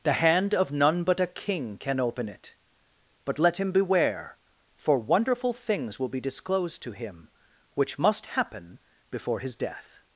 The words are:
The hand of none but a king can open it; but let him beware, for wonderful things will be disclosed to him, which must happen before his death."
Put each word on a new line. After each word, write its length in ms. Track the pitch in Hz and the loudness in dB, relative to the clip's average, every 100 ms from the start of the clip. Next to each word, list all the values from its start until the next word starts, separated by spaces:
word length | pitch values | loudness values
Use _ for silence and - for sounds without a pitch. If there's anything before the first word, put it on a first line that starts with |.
The 100 | 156 | 2
hand 420 | 135 165 175 196 | 2 4 2 2
of 160 | 196 190 | 0 0
none 320 | 143 147 175 | 2 2 2
but 160 | 175 180 | 0 0
a 80 | 180 | -2
king 500 | - - 185 120 101 | -4 -6 -4 -6 -6
can 240 | 135 131 | -4 0
open 280 | 123 120 107 | -2 -2 -8
it; 300 | 95 - - _ _ _ _ _ _ | -8 -16 -18 _ _ _ _ _ _
but 140 | - 139 | -6 2
let 200 | 175 170 | 2 2
him 140 | 196 | 2
beware, 680 | 180 185 185 135 92 80 - _ _ _ - | 2 4 4 4 0 -10 -18 _ _ _ -4
for 220 | - 135 | 2 2
wonderful 540 | 110 180 226 247 247 | 4 2 2 0 0
things 480 | 233 - 196 120 - | -2 -2 -2 -2 -4
will 100 | 131 | -4
be 120 | 131 | -2
disclosed 640 | 131 - - 190 175 - | 0 -2 0 -2 0 -4
to 80 | 127 | -6
him, 380 | 104 110 85 78 _ _ _ _ | -8 -8 -10 -20 _ _ _ _
which 220 | - 135 - | -2 0 4
must 300 | 175 214 - | 2 2 -2
happen 520 | - - 101 85 92 _ _ _ | -4 -4 -6 -14 -20 _ _ _
before 300 | 120 - 107 | -6 -2 -2
his 160 | 127 | -4
death." 460 | - 110 - - - _ | -4 -4 -6 -16 -20 _